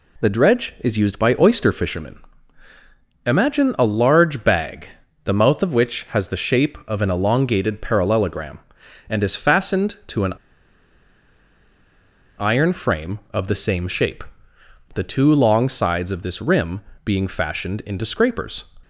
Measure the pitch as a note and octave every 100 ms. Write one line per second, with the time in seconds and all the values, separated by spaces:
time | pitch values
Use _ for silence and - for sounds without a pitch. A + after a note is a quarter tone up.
0 | _ - A2 G2+ D#3 B3 - - B2+ G#2+
1 | G#2 - A2+ D3 F3+ A#3 A2 - F2 F2
2 | D2 - - - _ _ - - _ _
3 | _ _ - D3 C4+ D4 C4+ - A#2 G#2
4 | B2 D#3+ E3+ C3+ G#2+ F2 D2+ - - -
5 | _ _ - G2+ A2+ D3 F#3+ B2 B2 -
6 | - - - A#2 - B2 D3 - - G#2
7 | G2+ F2+ G2+ B2 C3 G#2 G2 G2+ - G#2+
8 | F#2 A2 F#2 D#2+ D2 - _ _ - -
9 | - G#2+ G2+ - - E3+ - F#3+ G3+ -
10 | - - F#2+ - _ _ _ _ _ _
11 | _ _ _ _ _ _ _ _ _ _
12 | _ _ _ - G2+ A#2+ E3 F#3 - D#2+
13 | D#2+ G#2 _ G#2 F#2+ G2+ - F2+ F2+ -
14 | G2+ - - - - _ - - _ -
15 | F#2+ - C#3+ D3+ A#2 A2 C3 - F#2+ F2
16 | F2+ F2+ F2+ - C3+ F3 E2+ F#2+ - -
17 | - F#2+ F#2+ - D#2 D#2 F#2 G2+ - F#2+
18 | G#2+ - B3 - - - - -